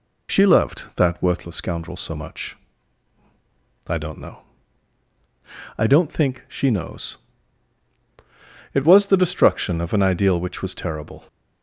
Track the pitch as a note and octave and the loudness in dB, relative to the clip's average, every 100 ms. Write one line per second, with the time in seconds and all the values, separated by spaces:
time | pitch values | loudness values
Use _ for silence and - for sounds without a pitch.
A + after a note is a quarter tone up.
0 | _ _ - - G3 C3+ C#2 - - - | _ _ -4 2 6 4 2 -8 -12 0
1 | F2 E2 F2+ E2+ - - - E2+ D#2 - | 0 2 -2 -2 -6 -8 -4 -4 -6 -10
2 | - D#2 D2+ - - - _ _ _ _ | -8 -8 -8 -10 -14 -14 _ _ _ _
3 | _ _ _ _ _ _ _ _ - E2 | _ _ _ _ _ _ _ _ -6 -4
4 | D#2 D#2 E2+ - _ _ _ _ _ _ | -4 -8 -12 -14 _ _ _ _ _ _
5 | _ _ _ _ _ - - - A2 C#3+ | _ _ _ _ _ -20 -16 -2 4 4
6 | D3+ - C#3+ B2+ _ - C3+ G2+ D#2 E2 | 2 -2 -2 -2 _ -2 0 0 -4 -10
7 | - - _ _ _ _ _ _ _ _ | -12 -14 _ _ _ _ _ _ _ _
8 | _ _ _ _ - - - C#3 C3+ G3 | _ _ _ _ -20 -20 -4 0 6 6
9 | G3+ F3+ F3+ - - - - E2 E2+ G#2 | 6 2 2 4 2 2 -4 -2 0 2
10 | F#2+ F2+ G2 F2 F2+ - F#2+ - F2 D#2 | 2 2 2 2 -2 -6 -6 -4 -6 -6
11 | D2+ - - _ _ _ | -8 -14 -18 _ _ _